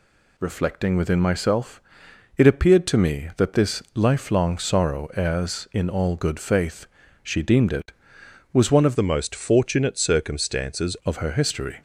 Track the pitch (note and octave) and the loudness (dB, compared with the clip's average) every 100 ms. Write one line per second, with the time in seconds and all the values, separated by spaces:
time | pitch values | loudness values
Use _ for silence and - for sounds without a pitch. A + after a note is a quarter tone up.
0 | _ _ _ _ F2+ - E2 - G2 F2+ | _ _ _ _ -8 -4 -4 -2 0 0
1 | E2+ F2+ F2+ F2+ - G#2+ B2 - _ - | 2 2 2 0 0 0 -2 -18 _ -20
2 | - - _ - C3+ C#3 F3 F#3 F3 A#2+ | -20 -20 _ 4 4 6 4 4 4 2
3 | E2+ C#2+ E2 - F#2+ A#2+ G#2 - - A2 | 2 0 -10 -2 0 2 0 -2 -10 -2
4 | A2 C#3 - G2+ F2 F2 - F#2+ E2+ C#2+ | 0 0 0 0 0 -2 -2 0 0 -2
5 | D2+ - F2 E2+ F2 - - G#2+ F2 F#2+ | -8 -4 -2 -2 -4 -8 -6 -4 -2 -2
6 | F#2 E2+ E2 D#2 - G2+ E2 - - _ | -2 0 -4 -4 0 0 0 -8 -20 _
7 | _ _ - E2 D#2 B2 A2 C#2 - _ | _ _ -6 -6 2 2 2 -2 -8 _
8 | _ - - - _ C3 A2 D3 D3 A#2+ | _ -20 -20 -20 _ 0 4 4 4 0
9 | F#2+ D2+ - - - A#2 B2+ C3+ C3+ - | 0 -2 -4 -12 0 2 2 -2 -2 -4
10 | - E2 - D2 - C2+ C2 - F2 - | 0 0 0 -8 -6 -6 -8 -6 -6 -4
11 | - D#2+ D#2+ D#2 D3 - C2+ - | -6 -4 -4 -2 -4 -4 -10 -10